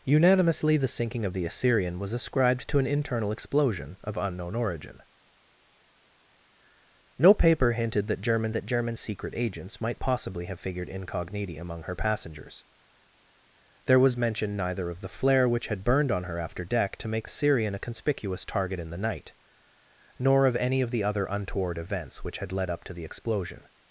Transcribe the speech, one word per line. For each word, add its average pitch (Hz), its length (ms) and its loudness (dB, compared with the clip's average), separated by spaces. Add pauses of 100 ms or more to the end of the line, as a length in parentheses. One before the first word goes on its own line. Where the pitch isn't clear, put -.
Unanimously 156 720 4
the 135 100 2
sinking 117 380 -2
of 92 80 0
the 92 120 0
Assyrian 90 540 2
was 98 120 -2
ascribed 127 560 0
to 143 120 4
an 135 80 2
internal 120 440 0
explosion 104 720 0
of 101 140 -4
unknown 90 380 -4
origin. 98 480 -4 (2250)
No 175 160 10
paper 156 380 6
hinted 110 360 0
that 92 120 -2
German 113 340 0
that 110 120 -2
German 120 300 -2
secret 101 420 -6
agents 95 440 -4
might 117 180 -4
possibly 92 480 -2
have 90 140 -8
figured 90 280 -4
incogniti 92 720 -6
among 85 240 -8
her 90 120 -6
passengers. - 680 -6 (1200)
There 131 120 6
was 127 180 4
mention 110 400 -2
neither 90 340 -2
of 87 100 -10
the 98 80 -10
flare 131 400 2
which 120 200 -2
had 98 160 -4
burned 135 260 2
on 90 140 0
her 85 140 -6
after 85 260 -6
deck 107 320 0
to - 120 -8
make 110 200 -4
Assyrian 120 500 0
a 98 60 -6
conspicuous 107 680 -4
target 92 340 -2
in 82 120 -6
the 87 60 -6
night, 98 360 -4 (840)
nor 135 260 4
of 120 120 4
any 131 240 2
of 120 100 0
the 110 120 0
other 101 220 2
untoward 95 540 -2
events 85 440 -6
which 87 140 -4
had 95 140 -6
led 92 180 0
up 85 140 -4
to 90 100 -10
the 85 120 -6
explosion. 98 600 -4 (240)